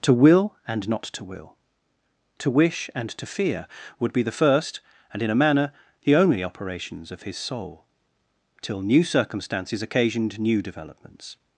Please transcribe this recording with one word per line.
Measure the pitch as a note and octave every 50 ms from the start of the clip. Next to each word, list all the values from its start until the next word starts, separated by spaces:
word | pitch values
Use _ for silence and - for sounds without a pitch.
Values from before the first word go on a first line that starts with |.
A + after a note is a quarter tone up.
To | - - B2+
will | A#2+ C3 D#3 E3+ F#3 G3+ G#3+ _ _ _
and | - A2+ G#2+ F#2+ G2+
not | A2+ G#2+ -
to | - - - A2
will, | F#2 F#2+ E2+ D#2 - _ _ _ _ _ _ _ _ _ _ _ _ _ _ _ _ _ _
to | - D3
wish | A#2+ C#3 D#3+ E3+ - - - - _
and | C3+ A#2 G#2+
to | - -
fear, | B2+ - - - G3+ F3 A2 E2 E2 _ - - - - - _
would | A#2 A#2
be | - C3
the | A2+ A2
first, | - - D#3+ D3 C3 D3 D#3+ - - - _ _ _ _ _ _
and | - G#2
in | A2+ G#2+
a | G#2+
manner, | B2 D3+ D#3 D3 C#3+ C#3+ C#3+ _ _ _ _ _ _ _
the | C#3+ C#3+
only | E3 F#3+ F#3 B2 F#2+
operations | F2+ F2 _ - G2+ F#2 F#2 F2 - - - E2 E2 -
of | F#2+ F2
his | - G2+ F2+
soul, | - - - C3+ A#2 F#2+ E2+ D#2 F2+ _ _ _ _ _ _ _ _ _ _ _ _ _ _ _ _
till | - - G#2+ G2
new | F#2+ G2+ A#2+ D#3
circumstances | E3+ - - C#3 A2 - - G2+ - - A2+ F#2+ F2+ - - G2+
occasioned | A2 - - C3 A#2+ A2+ G#2+ A#2 A2 G#2+ G2 G#2+
new | G#2+ A2+ A2+ G#2
developments. | F#2 G#2 - - D#2 D2 - _ _ - - - - - - _ _ _ _